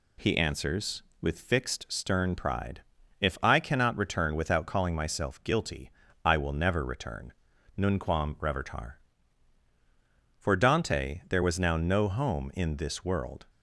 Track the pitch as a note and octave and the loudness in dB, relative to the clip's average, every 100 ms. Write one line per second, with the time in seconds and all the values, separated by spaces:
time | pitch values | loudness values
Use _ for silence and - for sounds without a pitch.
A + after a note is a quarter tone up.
0 | _ - G#2+ - D#2+ D2 C#2+ F2+ - - | _ 0 2 4 2 0 -2 -2 -4 -10
1 | - _ F2 D#2+ - B2 - - - - | -14 _ -2 -2 0 0 0 -8 -6 -8
2 | - F#2 F#2 F2 D#2 A#1 A#1+ C2+ - _ | -2 0 0 -2 -2 -4 -6 -12 -18 _
3 | - _ G2 - A2 C#3+ - C3+ B2 - | -20 _ 0 2 4 4 2 0 0 0
4 | G2 - D#2+ D#2 D#2+ E2+ D#2 G2+ F2+ D#2+ | -2 0 -2 0 2 0 2 0 0 0
5 | D#2 - D2 - - A2 - - - _ | -2 -4 -6 -6 -2 -2 -2 -12 -14 _
6 | _ _ E2 D#2 C#2+ C#2+ F2 E2+ B1+ B1 | _ _ 2 2 2 0 0 0 -4 -6
7 | - A1 A#1+ - _ _ - - G2+ G2 | -10 -12 -14 -20 _ _ -14 -2 0 0
8 | - D#2+ D2+ D2 D#2 C2+ - - A1+ - | 0 0 0 -2 -2 -2 -6 -10 -12 -14
9 | _ _ _ _ _ _ _ _ _ _ | _ _ _ _ _ _ _ _ _ _
10 | _ _ _ _ - F#2 B2 D#3+ - C#2+ | _ _ _ _ 2 4 6 4 2 -2
11 | C2+ D2 - F#2 F2+ F2 F2 D#2+ E2+ G2+ | -2 -8 -2 2 2 2 2 2 2 2
12 | G#2 G2+ C#3+ D2+ C2+ F#2 E2+ D2 E2+ - | 2 0 -2 -2 -4 -4 -2 -2 -6 -6
13 | F2+ F2+ B1 C2+ - _ | -4 -4 -4 -12 -18 _